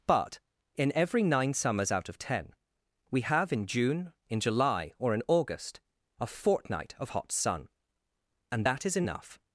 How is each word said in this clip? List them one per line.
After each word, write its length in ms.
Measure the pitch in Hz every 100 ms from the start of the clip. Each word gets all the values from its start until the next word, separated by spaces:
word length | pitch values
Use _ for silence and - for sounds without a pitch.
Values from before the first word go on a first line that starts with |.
| -
But, 320 | 143 - - _ _ _
in 160 | - 139
every 300 | 156 175 240
nine 300 | 196 135 131
summers 380 | 143 127 101 98
out 180 | 95 -
of 80 | -
ten, 360 | - 120 101 _ _ _ _ _ _
we 120 | 131
have 300 | 117 151 185
in 160 | 117 98
June, 460 | 120 123 165 175 _ _
in 100 | 110
July, 540 | 117 110 135 98 78 -
or 160 | 123
in 80 | 107 -
August, 520 | 170 143 80 - - _ _ _ -
a 80 | 120
fortnight 680 | - 208 196 - 85 - -
of 120 | 131
hot 220 | 90 -
sun, 360 | - 113 85 - _ _ _ _ _ _ _ _
and 140 | 117
that 220 | 107 135
is 120 | 196 185
enough. 420 | 170 82 - - _